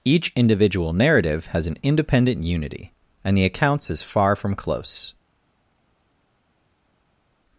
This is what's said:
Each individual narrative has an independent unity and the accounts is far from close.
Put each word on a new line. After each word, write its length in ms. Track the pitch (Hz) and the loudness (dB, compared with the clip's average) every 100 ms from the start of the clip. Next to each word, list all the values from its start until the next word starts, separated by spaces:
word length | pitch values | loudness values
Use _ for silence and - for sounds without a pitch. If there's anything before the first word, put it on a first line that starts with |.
Each 280 | 127 165 - | 2 2 2
individual 580 | - 117 101 104 92 82 | 2 2 4 2 2 -2
narrative 540 | 87 143 143 80 78 - | 2 4 4 2 -4 -2
has 200 | 85 80 | -4 -4
an 100 | - | -4
independent 600 | 135 151 156 131 123 101 | 0 0 2 2 2 0
unity 480 | 82 85 71 - - _ _ _ | -4 -4 -4 -12 -18 _ _ _
and 140 | 95 98 | 0 2
the 80 | |
accounts 460 | 95 - 147 143 - | 2 2 0 0 -4
is 100 | 82 | -6
far 340 | - 107 98 | -4 0 2
from 200 | 101 101 | 0 -4
close. 580 | 90 - 62 - - - _ _ _ _ _ _ _ _ _ _ _ _ _ _ _ _ _ _ _ _ _ _ _ _ | -6 -4 -6 -6 -8 -10 _ _ _ _ _ _ _ _ _ _ _ _ _ _ _ _ _ _ _ _ _ _ _ _